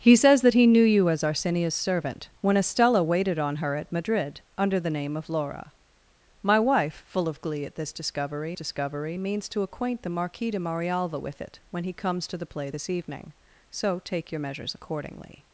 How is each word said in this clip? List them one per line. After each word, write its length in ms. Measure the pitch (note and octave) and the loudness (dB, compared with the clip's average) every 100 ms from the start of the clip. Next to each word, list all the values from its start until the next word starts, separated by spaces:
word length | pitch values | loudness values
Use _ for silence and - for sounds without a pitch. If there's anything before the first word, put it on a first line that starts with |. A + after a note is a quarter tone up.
He 140 | A#3+ | 10
says 260 | A#3+ C#4 C#4 | 10 10 8
that 140 | B3 | 6
he 100 | A3 | 6
knew 180 | A#3+ A3+ | 6 8
you 260 | A3+ G#3 F3 | 6 6 4
as 120 | D#3+ | 2
Arsenia's 540 | D3+ D3+ F3+ F3 E3+ | -2 -2 -2 -2 -2
servant, 540 | D#3+ - F3+ D3 - - - | -2 -2 -2 -4 -10 -16 -4
when 160 | G3 G3+ | 2 2
Estella 460 | F#3+ - A#3+ A3 | 0 2 4 4
waited 340 | E3 F3 F#3+ D#3 | 2 0 0 0
on 200 | D3 D3 | -2 -2
her 180 | D3+ | -4
at 160 | C#3+ - | -4 -4
Madrid 500 | E3+ E3+ A3 C#3+ - _ - | -6 -2 -2 -2 -8 _ -2
under 220 | G3 F#3+ | 0 0
the 100 | E3 | -2
name 260 | D3+ C#3+ | -4 -4
of 140 | D3+ D#3 | -6 -4
Laura. 440 | D#3+ C#3+ - - _ _ _ _ _ _ _ | -4 -4 -8 -16 _ _ _ _ _ _ _
My 180 | G3 G#3+ | 2 4
wife, 440 | A#3 B3+ D3+ - | 4 2 0 -6
full 240 | - F#3+ E3 | -4 -2 -2
of 100 | D3 | -4
glee 240 | E3 D3+ | -6 -6
at 100 | C#3+ | -6
this 180 | - D#3 | -6 -8
discovery 640 | - - - C#3+ D3 D#3 | -8 -8 -4 -4 -4 -6
discovery, 640 | F3 D#3+ - C#3 D3 D3+ F3 | -8 -8 -6 -4 -4 -6 -4
means 320 | F#3+ G#3 - | -4 -4 -4
to 140 | G#3+ | -4
acquaint 420 | F#3+ - B3 A#3+ | -4 -4 -4 -4
the 40 | F3 | -4
Marquis 440 | F3 F3 - A3+ | -4 -6 -4 -4
de 80 | G3+ | -2
Marialva 600 | E3+ E3 E3+ F3+ F3+ D3 | -4 -2 -2 -2 -2 -4
with 200 | C#3 - | -8 -10
it, 180 | - - _ | -14 -14 _
when 100 | F3 | -6
he 100 | F3+ | -6
comes 360 | F3+ F#3+ F3+ - | -4 -4 -4 -6
to 80 | E3+ | -8
the 100 | E3 | -8
play 240 | D3+ C#3 | -8 -8
this 220 | D3 - | -8 -4
evening; 420 | F3+ - C#3+ - - _ _ _ | -6 -6 -12 -14 -20 _ _ _
so 320 | - G#3 F3+ | -4 -4 -4
take 280 | - F3 - | -4 -6 -6
your 80 | D#3+ | -8
measures 340 | C#3+ C3+ C#3 | -6 -8 -10
accordingly. 720 | - - D3+ - - - - _ | -12 -8 -8 -8 -14 -18 -20 _